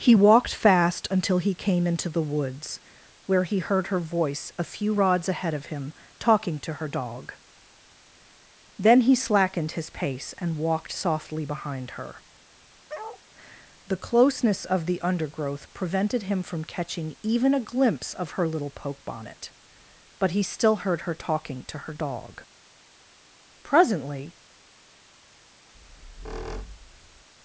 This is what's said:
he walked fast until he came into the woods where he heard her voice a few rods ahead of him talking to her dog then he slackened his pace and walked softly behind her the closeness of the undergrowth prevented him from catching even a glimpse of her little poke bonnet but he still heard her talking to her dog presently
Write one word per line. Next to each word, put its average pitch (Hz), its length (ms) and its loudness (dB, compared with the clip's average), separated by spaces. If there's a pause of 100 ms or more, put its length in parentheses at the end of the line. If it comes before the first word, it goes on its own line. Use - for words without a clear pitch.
he 233 140 8
walked 214 400 8
fast 175 560 4
until 185 300 2
he 185 140 0
came 175 320 0
into 170 220 -2
the 160 140 0
woods 147 580 -4 (460)
where 185 180 2
he 196 140 -2
heard 185 300 0
her 185 120 0
voice 160 580 -2
a 170 60 -2
few 208 300 -4
rods 190 360 2
ahead 170 280 -2
of 143 100 -6
him 143 260 -8 (280)
talking 190 400 2
to 156 160 -6
her 156 120 -6
dog 135 460 -6 (1500)
then 233 220 8
he 247 140 6
slackened 190 560 0
his - 180 -6
pace - 480 -6
and 165 220 -4
walked 160 340 -2
softly 156 540 -4
behind 135 460 -8
her 123 320 -12 (1700)
the 190 80 -2
closeness 240 680 2
of 170 220 0
the 180 140 -2
undergrowth 156 720 -4
prevented 196 500 -2
him 185 200 -2
from 160 200 -6
catching 165 640 -6
even 240 280 2
a 277 60 2
glimpse 240 540 0
of 165 180 -6
her 175 160 0
little 147 240 -4
poke - 340 -10
bonnet 113 460 -12 (680)
but 185 100 2
he 196 120 -2
still 220 340 2
heard 175 240 -2
her 165 140 -6
talking 147 520 -6
to 147 120 -12
her 156 140 -12
dog 135 500 -8 (1200)
presently 165 720 2 (3000)